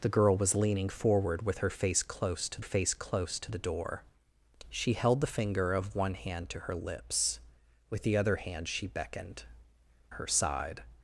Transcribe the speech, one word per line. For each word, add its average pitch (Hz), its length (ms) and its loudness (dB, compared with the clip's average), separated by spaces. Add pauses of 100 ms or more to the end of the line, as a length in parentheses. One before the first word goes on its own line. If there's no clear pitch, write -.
The 113 80 2
girl 104 260 8
was 101 200 2
leaning 101 340 2
forward 101 560 2
with 98 140 0
her 98 100 2
face 92 320 0
close - 480 -4
to - 120 -8
face 98 320 0
close - 480 -4
to - 120 -8
the 110 80 -4
door. 85 440 -4 (680)
She - 240 0
held 123 280 4
the 147 60 2
finger 98 460 0
of 98 220 0
one 95 200 0
hand 87 340 -6
to - 120 -8
her 90 140 -6
lips. - 640 -2 (500)
With 110 140 -6
the 104 140 4
other 101 200 4
hand 87 300 -8
she - 220 -4
beckoned. - 560 -8 (680)
Her - 140 -8
side. 73 580 0 (180)